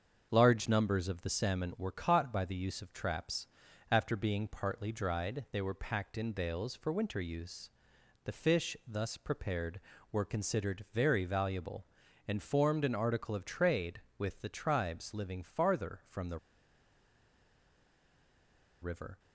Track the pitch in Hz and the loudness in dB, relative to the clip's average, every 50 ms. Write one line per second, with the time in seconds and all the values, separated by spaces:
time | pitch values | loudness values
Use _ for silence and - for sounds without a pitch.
0 | _ _ _ _ _ _ 113 113 120 123 120 110 - - 110 110 110 101 101 95 | _ _ _ _ _ _ 6 8 10 10 8 6 4 4 4 4 6 6 4 2
1 | 85 95 90 85 - 95 - - 117 101 95 92 90 90 - - 92 92 - - | 2 0 -4 -4 -4 -4 -2 0 2 2 2 2 0 -2 -4 -4 -6 -6 -6 -2
2 | - - 175 170 139 127 110 98 92 90 98 92 92 95 - - 98 - - - | 2 4 4 4 4 2 -2 -2 -2 0 -2 -2 -2 -2 -4 -6 -12 -12 -12 -4
3 | - 95 82 85 - - - - - _ _ - - - - - - - 117 110 | -2 -2 -2 -2 -4 -6 -8 -8 -8 _ _ -20 -20 -20 -20 -20 -2 2 2 2
4 | - - 117 98 107 107 104 101 107 101 - - - 98 98 - 101 107 113 - | 4 2 -4 0 0 0 0 0 -2 -4 -6 -4 -4 -4 -4 -2 -6 -6 -4 -2
5 | 101 92 85 85 87 98 120 139 113 _ - 101 98 95 95 - - - 117 104 | -2 0 0 0 -2 -2 -4 -6 -10 _ -4 -2 -2 -2 -4 -6 -6 -4 -4 -4
6 | 95 _ - 113 110 117 104 98 90 85 82 87 104 127 - - - 156 160 202 | -4 _ -6 -6 -4 -4 -2 -2 -2 -2 -2 -2 -4 -6 -8 -6 -4 -2 -2 -2
7 | 226 202 - 104 90 85 82 82 85 87 - - - - _ _ _ _ _ _ | -2 -2 -4 -4 -4 -4 -6 -6 -8 -10 -12 -14 -16 -18 _ _ _ _ _ _
8 | _ _ _ _ _ - - - - 160 165 170 - - - - _ - 107 107 | _ _ _ _ _ -10 -10 0 2 4 4 4 2 -2 -8 -10 _ -6 -4 -2
9 | 113 - - - _ - 143 - - 101 90 87 85 85 85 - - - - - | -2 -2 -4 -10 _ -6 -6 -4 -2 -2 -2 0 -2 -4 -6 -8 -16 -18 -20 -20
10 | - _ - 107 101 - - 107 98 - - 110 98 101 95 95 104 _ - 113 | -16 _ -2 -2 -2 0 -2 -4 -2 0 0 0 0 0 -4 -4 -8 _ -2 0
11 | 127 151 131 101 92 87 98 95 98 95 95 92 82 - 98 95 - _ _ _ | 2 4 4 2 2 0 0 0 2 0 -2 -4 -4 -6 -10 -10 -12 _ _ _
12 | _ - _ _ _ - 104 104 - - - 143 143 151 151 156 143 131 120 104 | _ -20 _ _ _ -4 -4 -4 -2 0 2 4 4 4 2 2 0 0 0 2
13 | 113 120 117 113 - - 107 101 92 - - - 175 180 151 101 85 85 - - | 2 2 0 0 -2 -4 -4 -4 -4 -8 0 2 4 4 4 2 0 -4 -8 -10
14 | - _ _ _ 101 95 - - - 107 - - - 160 151 127 101 87 80 87 | -20 _ _ _ -4 -4 -4 -4 -10 -8 -8 -4 -2 0 2 2 2 0 -4 -6
15 | - - - 107 101 90 92 92 87 - - - 165 196 190 127 95 87 - - | -10 -8 -6 -6 -4 -4 -6 -8 -8 -6 -2 2 2 2 2 0 -2 -6 -8 -12
16 | _ - - 101 90 87 85 80 _ _ _ _ _ _ _ _ _ _ _ _ | _ -10 -6 -6 -4 -4 -6 -8 _ _ _ _ _ _ _ _ _ _ _ _
17 | _ _ _ _ _ _ _ _ _ _ _ _ _ _ _ _ _ _ _ _ | _ _ _ _ _ _ _ _ _ _ _ _ _ _ _ _ _ _ _ _
18 | _ _ _ _ _ _ _ _ _ _ _ _ _ _ _ _ - 87 85 - | _ _ _ _ _ _ _ _ _ _ _ _ _ _ _ _ -6 -6 -6 -6
19 | - - 92 _ _ _ | -10 -14 -14 _ _ _